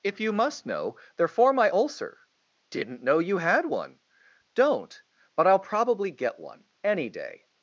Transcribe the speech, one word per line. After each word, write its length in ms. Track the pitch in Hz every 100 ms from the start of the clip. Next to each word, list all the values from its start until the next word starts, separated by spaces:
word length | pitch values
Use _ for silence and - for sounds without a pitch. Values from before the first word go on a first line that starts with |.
"If 160 | 196 196
you 120 | 220
must 340 | 208 262 294
know, 320 | - 80 85 - -
they're 120 | - 170
for 260 | - 254
my 160 | 269 214
ulcer." 520 | 185 285 - - - _ _ _ _ _
"Didn't 320 | - 107 123
know 160 | 123 156
you 200 | 170 196
had 260 | 165 240
one." 340 | 339 107 71 67 _ _ _ _ _
"Don't, 480 | - 277 139 82 - _ _ _
but 120 | - 170
I'll 120 | 190
probably 520 | 190 214 233 214 196
get 280 | 135 123 -
one, 260 | 73 - _ _
any 260 | 208 202 120
day." 400 | 87 62 50 _ _